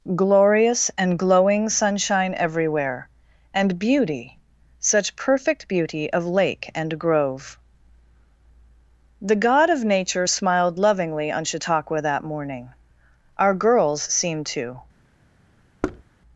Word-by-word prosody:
Glorious 200 +5 +4
and 180 -3 0
glowing 190 +3 +3
sunshine 200 -3 +1
everywhere; 155 -7 -2 0.5
and 195 -2 0
beauty, 175 - -1 0.4
such 210 -2 +2
perfect 275 +3 -1
beauty 160 -4 -3
of 175 0 -1
lake 185 +2 -1
and 160 0 -5
grove! 140 - -2 1.6
The 220 +2 +1
God 255 +10 +4
of 320 -8 +1
nature 190 -3 0
smiled 180 -1 +1
lovingly 170 -7 0
on 160 - -3
Chautauqua 160 -1 -2
that 145 -2 -2
morning. 140 -5 -10 0.7
Our 195 0 +3
girls 185 -9 +2
seemed 155 -4 -1
to 125 +1 -8
180 Hz, 105 wpm, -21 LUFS, 155-205 Hz, 1.6 s, Glorious